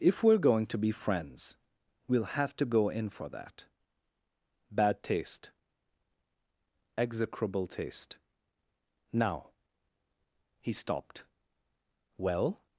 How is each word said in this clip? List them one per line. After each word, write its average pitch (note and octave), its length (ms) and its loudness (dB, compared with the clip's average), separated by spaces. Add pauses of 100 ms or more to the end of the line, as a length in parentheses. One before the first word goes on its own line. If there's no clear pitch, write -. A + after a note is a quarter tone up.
If - 220 4
we're A3 160 8
going A2+ 340 4
to A2 60 -2
be G#2+ 100 2
friends E2+ 680 -4 (500)
we'll A#2 260 0
have C#3+ 220 -2
to C#3 100 0
go A2+ 240 4
in A2 200 -4
for D2+ 200 -10
that. - 380 -14 (1040)
Bad G#2 320 2
taste. - 480 -4 (1500)
Execrable A2 720 -2
taste. - 500 -8 (960)
Now" G#2+ 380 -2 (1120)
He A#2 100 -4
stopped. - 520 -6 (920)
"Well?" F#2+ 460 -2 (160)